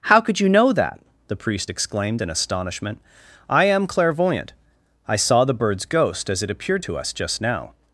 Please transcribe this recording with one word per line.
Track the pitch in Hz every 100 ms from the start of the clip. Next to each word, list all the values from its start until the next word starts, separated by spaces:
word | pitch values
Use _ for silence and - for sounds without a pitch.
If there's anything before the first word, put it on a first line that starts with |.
"How | - 220
could | 226 202
you | 196
know | 196 254
that?" | 185 82 - _ _ _
the |
priest | 101 - 101 -
exclaimed | 95 - 104 101 113
in | 92
astonishment. | 78 - 92 92 - 101 107 _ - - - -
"I | 135
am | 196 196 190
clairvoyant. | - 170 156 180 117 - - _ _ _ _ -
I | 107
saw | - 120
the | 131
bird's | 117 110 98
ghost | - 160 123 85 -
as | 92
it | 104
appeared | 101 - 190
to | - 76
us | -
just | - 85 -
now. | 113 104 60 _ _